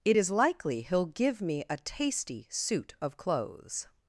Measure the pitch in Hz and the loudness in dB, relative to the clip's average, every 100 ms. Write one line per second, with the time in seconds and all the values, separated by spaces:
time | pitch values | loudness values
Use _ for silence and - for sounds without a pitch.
0 | 208 214 185 202 294 349 151 117 117 180 | 6 4 4 4 2 2 -4 -4 0 0
1 | 175 151 262 233 180 147 - 151 - - | 0 2 0 2 -2 -2 -4 -6 -6 -2
2 | 285 - - 117 - - - 185 - - | -2 -2 -6 -10 -8 -6 -2 -2 -4 -6
3 | 143 - 185 147 104 - - - - _ | -8 -4 -2 0 -2 -10 -10 -10 -10 _